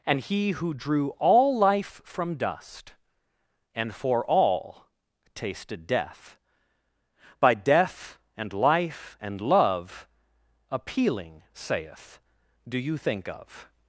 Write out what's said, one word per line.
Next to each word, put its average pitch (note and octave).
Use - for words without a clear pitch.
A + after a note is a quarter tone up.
and C#3
He G3+
who E3
drew C#3+
All B3
life G3+
from E3+
dust, -
and A2+
for B2
all, C3+
tasted F2+
death, -
By B2
death C#3
and G#2+
life D3
and G2+
love, G#2
appealing, G#2
saith, -
Do B2
you C#3+
think G#2+
of. -